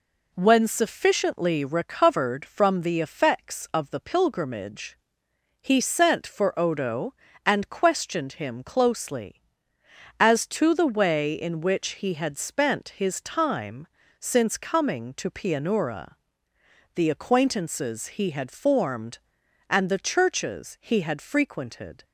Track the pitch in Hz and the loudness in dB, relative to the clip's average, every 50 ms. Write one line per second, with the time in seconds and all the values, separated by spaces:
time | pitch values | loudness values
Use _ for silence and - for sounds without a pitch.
0 | _ _ _ _ _ _ _ - 180 214 233 226 226 208 - - 233 - - - | _ _ _ _ _ _ _ 0 4 6 6 6 4 2 0 -2 -2 -4 -2 2
1 | - 392 381 - - 339 - - 175 175 165 151 143 131 156 170 170 - - - | 2 2 2 4 0 -2 -2 0 0 0 0 0 -2 -2 -2 -4 -4 -6 0 4
2 | 330 330 - 170 135 123 120 143 - - _ - 208 196 190 180 160 170 170 165 | 4 4 4 4 -2 -2 -2 -6 -8 -14 _ 2 2 2 2 0 -2 -2 -2 -2
3 | 160 - - - 311 311 - - _ - - - - - - 160 147 _ - 143 | -4 -4 0 2 4 4 4 2 _ -14 -12 -12 -10 -2 -2 -2 -2 _ -8 -10
4 | _ - - 359 381 302 - 185 156 131 120 104 95 104 107 - - - - _ | _ -2 0 2 2 2 0 -2 -4 -4 -4 -8 -8 -10 -10 -12 -16 -16 -16 _
5 | _ _ _ _ _ _ _ _ _ _ _ _ _ - 269 262 233 - - - | _ _ _ _ _ _ _ _ _ _ _ _ _ 2 2 2 2 0 2 4
6 | 339 339 277 151 - - - - 208 185 - 165 170 170 160 147 135 120 113 123 | 4 4 4 0 -2 -14 -2 0 0 0 2 0 0 0 0 0 -2 -2 -2 -2
7 | 170 269 _ _ _ _ _ - _ 190 208 202 202 _ - - - 330 320 - | -4 -6 _ _ _ _ _ -2 _ 0 2 2 -2 _ -4 4 4 4 4 2
8 | - - - 175 139 135 - - 156 131 117 123 131 - - 254 247 240 220 - | -6 -6 -6 -6 -6 -6 -8 -8 -8 -8 -8 -10 -14 -4 0 2 2 2 0 -2
9 | - - 147 123 107 85 - _ _ _ _ _ _ _ _ _ _ _ - - | -8 -8 -8 -8 -10 -12 -16 _ _ _ _ _ _ _ _ _ _ _ -20 -20
10 | - - _ _ 214 220 233 220 - _ - - 311 320 330 320 349 277 208 214 | -20 -20 _ _ 6 6 6 4 0 _ 0 2 2 4 4 4 2 0 2 2
11 | 202 175 160 151 147 147 156 - - 170 170 160 156 185 190 - - - - - | 2 2 2 0 0 -2 -4 -4 -4 -6 -4 -2 0 0 0 0 -2 -8 -10 -6
12 | - 190 175 143 170 156 185 - - - _ - 294 285 208 123 - - - - | -6 -6 -4 -4 -4 -6 -6 -8 -10 -6 _ 0 2 2 0 -2 -6 -14 -6 -4
13 | 196 190 180 - _ - - 320 320 294 214 131 104 101 107 127 160 _ _ _ | -4 -2 -2 -6 _ -6 -2 0 0 0 0 -4 -6 -8 -10 -14 -16 _ _ _
14 | _ _ _ _ - - - 247 233 214 - - - - - 330 311 247 160 120 | _ _ _ _ -10 2 2 2 2 2 -2 -6 -6 0 0 2 2 2 -2 -4
15 | 113 123 135 - - 185 _ - - 196 156 135 143 175 214 214 170 123 110 92 | -6 -10 -12 -6 -8 -8 _ -4 -2 -2 -2 -2 0 0 0 0 0 -2 -4 -8
16 | 64 - _ _ _ _ _ _ _ _ _ _ _ _ _ _ _ _ _ - | -12 -14 _ _ _ _ _ _ _ _ _ _ _ _ _ _ _ _ _ 0
17 | 170 156 143 _ - - 247 247 269 254 - 220 170 151 - - 151 120 113 107 | 0 0 0 _ 2 2 4 4 4 2 0 -2 -4 -4 -6 -6 -6 -6 -6 -6
18 | - - - - 202 185 131 147 135 127 - - - 285 285 254 185 139 127 113 | -10 -12 -6 -4 -4 -4 -2 -6 -8 -8 -12 -2 2 2 4 4 2 0 -4 -6
19 | 110 117 - - _ _ _ _ _ _ _ _ _ _ - 196 190 175 196 190 | -8 -12 -14 -16 _ _ _ _ _ _ _ _ _ _ 0 0 0 0 -2 -4
20 | - - - 359 370 370 - - - 131 101 76 - - - _ _ - 240 214 | -4 -2 0 2 2 2 0 -4 -6 -6 -8 -10 -12 -16 -20 _ _ -2 0 0
21 | 151 160 151 143 - - - 294 285 _ - - 131 117 - - 107 85 78 - | 0 -2 -6 -8 -8 -2 0 0 0 _ -4 -10 -10 -10 -10 -14 -14 -14 -14 -18
22 | _ _ | _ _